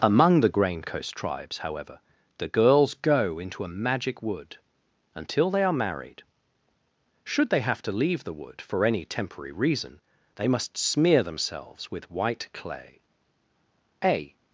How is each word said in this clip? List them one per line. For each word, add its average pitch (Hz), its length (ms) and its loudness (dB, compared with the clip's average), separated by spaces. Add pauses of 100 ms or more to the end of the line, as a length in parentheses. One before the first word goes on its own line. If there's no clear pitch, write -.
Among 143 380 6
the 113 80 6
Grain 90 320 2
Coast - 340 -8
tribes 71 440 -8
however, 76 400 -8 (400)
the 87 80 -4
girls 127 480 6
go 113 420 0
into 92 260 -8
a 92 40 -6
magic 120 560 -4
wood 92 320 -6 (580)
until 147 380 0
they 196 120 0
are 170 200 0
married. 69 400 -8 (1000)
Should - 280 0
they 170 80 2
have 117 240 -2
to 113 80 -4
leave 147 320 -2
the 87 100 -10
wood 69 280 -14
for 98 220 -2
any 107 220 0
temporary 73 460 -8
reason, 98 480 -4 (360)
they 110 120 -2
must 127 300 -2
smear 151 440 4
themselves - 680 -8
with - 180 -8
white 107 440 -4
clay. 65 460 -14 (1040)
A 87 340 0 (180)